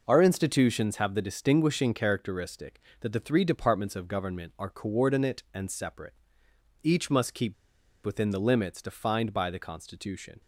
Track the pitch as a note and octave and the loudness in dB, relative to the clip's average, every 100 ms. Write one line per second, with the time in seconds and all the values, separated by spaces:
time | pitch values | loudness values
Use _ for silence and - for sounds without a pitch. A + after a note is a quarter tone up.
0 | - C3+ F#3 - D3+ - B2 - G#2+ - | 6 6 6 4 2 4 4 4 -2 0
1 | G#2 G2 G2 - C3+ D3 D#3 - B2+ G#2+ | -2 -2 -4 -2 4 4 4 2 -2 0
2 | G#2+ G2+ - F#2 F2 - C#2 _ _ _ | 0 0 -2 -6 -8 -12 -16 _ _ _
3 | A#2 A2 - D#3 F3 D#3 A#2+ G2+ G2+ F#2+ | -6 -6 0 2 2 2 2 2 -2 -8
4 | F2+ G2+ F#2+ F2+ E2+ - G2 - G#2+ A2 | -6 -6 -4 -8 -10 -10 -12 -8 -4 2
5 | C3+ C3+ C3+ - _ G2 F#2+ - F2 - | 2 2 0 -4 _ -8 -8 -6 -10 -10
6 | D#2 _ _ _ _ _ _ _ D3+ E3+ | -18 _ _ _ _ _ _ _ 0 0
7 | - C#3 A2+ - A2+ - _ _ _ _ | 2 0 0 -4 -6 -6 _ _ _ _
8 | G#2 - G#2 G2 A2 B2+ F#2 - F#2+ - | -8 -2 -2 0 2 2 0 -6 -14 -6
9 | A2+ A2 A2+ G2+ F2+ F2+ - D#2+ - F2 | -2 -2 -2 -2 -4 -6 -12 -14 -14 -12
10 | G2+ F#2 - - | -10 -10 -12 -18